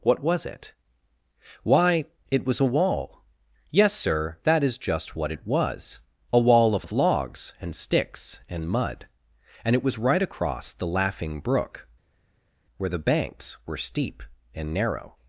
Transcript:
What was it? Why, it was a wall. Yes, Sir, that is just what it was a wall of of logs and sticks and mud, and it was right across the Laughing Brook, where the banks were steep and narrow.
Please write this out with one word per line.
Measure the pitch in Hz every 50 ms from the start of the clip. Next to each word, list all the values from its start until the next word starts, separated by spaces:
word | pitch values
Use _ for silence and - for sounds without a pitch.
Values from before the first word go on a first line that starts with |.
| -
What | 113 127 - -
was | 156 175 165 -
it? | - - - - - _ _ _ _ _ _ _ _ _ _ _ _ _ _ _ - - - _
Why, | - 127 160 175 180 175 165 143 - _ _ _ _
it | 135 131 92
was | 127 123 -
a | 139
wall. | 127 120 147 180 190 120 73 65 - - _ _ _ _ _ _ _ _ _ _ _
Yes, | - 175 214 202 -
Sir, | - - 92 80 78 78 82 80 _ _
that | 156 165 156 143
is | 131 117 -
just | - - 85 80 - - -
what | 82 78 73
it | 80 76 -
was | 104 127 170 147 - - 50 - - - - _ _ _ _ _ _ -
a | 123
wall | 117 120 120 117 117 110 107
of | 95
of | - -
logs | 104 120 156 180 143 78 67 60 64 - - - - _
and | 92 87 82
sticks | - - - 175 147 - - - - - - - - - -
and | 90 82 80 80
mud, | 98 123 117 71 58 - - _ _ _ _ _ _ _ _ _ - - -
and | 113 120
it | 123
was | - 135 -
right | 107 113 123 147 185
across | - - - - 87 76 64 60 - - -
the | - 98
Laughing | 85 85 95 95 98 - - - 78 76 73
Brook, | - 117 135 117 - - - - - _ - _ _ _ _ _ _ _ _ _ _ _ _ _ _ _ _ -
where | 98 90
the | 85
banks | 85 76 117 143 165 101 64 - - - - - - _
were | - 78
steep | - - - - - - 76 - - - - - _ _ _ -
and | 80 78 78 80
narrow. | 92 113 113 80 53 - - - _ _